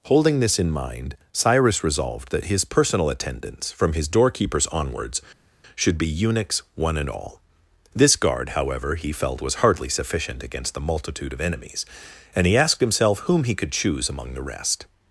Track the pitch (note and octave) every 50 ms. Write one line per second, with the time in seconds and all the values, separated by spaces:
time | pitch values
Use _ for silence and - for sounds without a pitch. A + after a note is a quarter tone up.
0 | _ - C3 D#3 D#3 D#3+ D3 C3+ A#2+ G#2+ - - F2+ E2 D#2 C#2+ B1+ B1 A#1 A#1+
1 | B1+ C2+ - _ _ _ _ - - A#2 B2 C3+ C3 A#2 G2 - - D#2+ D2 -
2 | C2+ B1 A1+ A1 B1 - - D#2+ - - G2+ F#2+ - - - - D3+ - - G2
3 | D#2+ D2 C2+ - - D2 B1 A1+ - - C2 - - - - - G2 E2 D#2 D#2+
4 | D2+ D2+ - A2+ B2 B2+ - - G#2 - - D2 - - - E2 D2 C2+ A#1+ G#1+
5 | A1 A1+ - - - - - _ _ _ _ _ _ - _ - - A2 E2+ D#2
6 | E2 D#2+ D2+ E2 A2 A2+ A2+ A2+ G#2 - - - - _ _ - D#2 E2 D#2+ D2+
7 | C#2+ C2 G1+ G1+ G1+ - - _ _ _ _ _ _ _ _ _ _ _ _ G#2
8 | C#3 C#3+ - - - D#2+ B1 B1 B1+ - - C#2+ C2+ C2+ C2 B1 B1+ C#2+ D2 D#2+
9 | D2+ D2 D2+ - - C2 C2 B1+ C#2 C2 - - - A2+ F2+ - - C#2+ - -
10 | C2 - - F2+ - - A#1+ B1+ - B1 - C2 C2 - - - C#2+ D#2+ D#2+ D#2
11 | - - D2 - C#2+ C#2 - B1+ D#2+ F2 D#2+ - - - - - - - - -
12 | - - - - - _ - G2 F2 F2 G#2 B2 D3+ D#3 - - C3 A#2 - -
13 | A#2 G#2+ G2+ - - - F3+ E3+ C3+ A#2 G2+ - - D2+ - - - G#2 D2+ C2
14 | B1 - C#2 C2+ B1 B1+ B1+ B1+ C2+ C2 G1+ - - - - - - _ _ _
15 | _ _